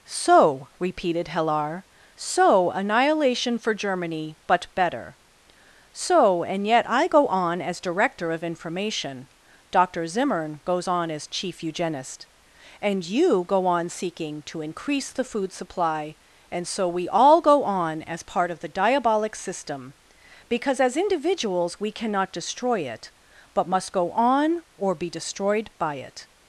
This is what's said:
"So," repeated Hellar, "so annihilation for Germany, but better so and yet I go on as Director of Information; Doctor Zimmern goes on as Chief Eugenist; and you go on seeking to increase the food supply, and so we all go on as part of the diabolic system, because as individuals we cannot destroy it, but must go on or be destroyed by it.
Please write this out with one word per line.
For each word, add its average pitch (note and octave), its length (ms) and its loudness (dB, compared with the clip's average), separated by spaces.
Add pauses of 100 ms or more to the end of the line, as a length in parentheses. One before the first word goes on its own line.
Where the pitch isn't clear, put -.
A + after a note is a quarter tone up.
"So," F3+ 640 4 (120)
repeated F3 480 -2
Hellar, D#3 580 -2 (300)
"so A#3+ 540 4
annihilation B3 880 2
for A3+ 160 -2
Germany, E3 640 -4 (100)
but F3+ 260 2
better C3+ 440 -2 (760)
so G#3+ 500 4
and G3 240 -4
yet A#3 240 4
I C#4 180 2
go D4 200 6
on F3+ 320 0
as E3+ 220 -6
Director F3+ 500 0
of D#3+ 100 -4
Information; E3+ 840 -6 (440)
Doctor F3+ 360 2
Zimmern E3 560 -2
goes F3+ 240 -2
on F3 240 -2
as D3+ 160 -8
Chief - 340 -8
Eugenist; D#3+ 680 -6 (520)
and G3 240 -2
you A3 400 2
go F#3 220 0
on F3 240 2
seeking D#3 540 -8
to D#3+ 180 -10
increase B3+ 500 -4
the B3+ 140 -4
food F#3+ 260 -6
supply, D#3 640 -4 (340)
and F3 160 -6
so F#3+ 220 -2
we F3 220 -2
all C#4+ 320 8
go D4 240 6
on E3 380 -2
as E3+ 200 -8
part F3 260 0
of E3 100 -8
the E3 100 -10
diabolic A3 680 2
system, C#3 600 -10 (520)
because A#3+ 320 0
as B3+ 160 4
individuals C#4+ 800 0
we G#3 140 -4
cannot G3+ 400 -2
destroy A#3 480 -4
it, A#2+ 320 -10 (420)
but F3 140 0
must F#3 240 -2
go F3 200 0
on D4 520 2 (140)
or F#3+ 180 0
be E3+ 140 -6
destroyed G3+ 680 -4
by D3+ 180 -4
it. A#2+ 320 -14 (220)